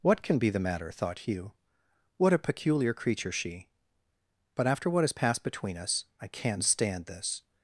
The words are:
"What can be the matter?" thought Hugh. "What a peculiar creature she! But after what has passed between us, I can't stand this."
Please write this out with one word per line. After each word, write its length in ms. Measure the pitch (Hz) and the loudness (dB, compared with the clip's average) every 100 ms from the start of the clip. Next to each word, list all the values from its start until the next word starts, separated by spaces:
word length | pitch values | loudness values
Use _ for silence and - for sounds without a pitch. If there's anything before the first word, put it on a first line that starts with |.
"What 220 | 175 214 | 4 2
can 160 | - 147 | 2 4
be 100 | 110 | 4
the 160 | 98 | 2
matter?" 260 | 92 87 82 | 0 -2 -6
thought 360 | - 90 87 - | -4 -4 -4 -4
Hugh. 260 | 95 95 _ _ _ _ _ _ _ | -4 -6 _ _ _ _ _ _ _
"What 160 | 185 | 4
a 60 | 175 | 4
peculiar 520 | - - 156 151 120 | 2 -2 0 2 2
creature 400 | 117 - 107 95 | 0 0 0 -2
she! 380 | - 87 87 - _ _ _ _ _ _ _ _ | -4 -6 -10 -16 _ _ _ _ _ _ _ _
But 100 | - | 0
after 240 | 127 139 175 | 2 2 0
what 140 | 175 | 2
has 100 | 151 | 2
passed 320 | - 123 120 | 2 0 2
between 320 | - - 104 87 | -4 -6 -6 -6
us, 300 | 87 - - _ | -4 -6 -6 _
I 60 | - | -14
can't 360 | - 120 101 | -4 -2 0
stand 400 | - - 107 92 | 0 2 0 -2
this." 380 | 85 87 - - _ _ | -8 -10 -8 -10 _ _